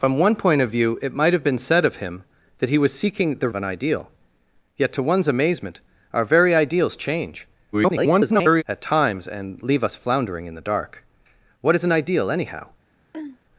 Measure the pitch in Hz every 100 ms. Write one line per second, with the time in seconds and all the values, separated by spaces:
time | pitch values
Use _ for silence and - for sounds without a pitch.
0 | 135 135 190 220 190 143 123 117 117 113
1 | 139 127 160 175 143 123 - 170 156 -
2 | 92 90 - _ _ _ 123 147 143 -
3 | 208 - 170 127 127 101 98 90 143 113
4 | - _ _ _ _ _ _ - 135 -
5 | 131 185 151 123 156 180 95 - _ _
6 | _ 117 110 165 180 165 143 175 143 -
7 | - 165 98 - - _ _ 104 135 175
8 | 139 160 139 208 165 165 156 98 - 156
9 | 135 95 90 101 98 92 123 139 110 -
10 | 123 135 110 85 85 82 101 104 73 -
11 | _ _ _ _ _ _ 143 170 175 160
12 | 147 175 98 160 - 78 - _ _ _
13 | _ 311 294 254 _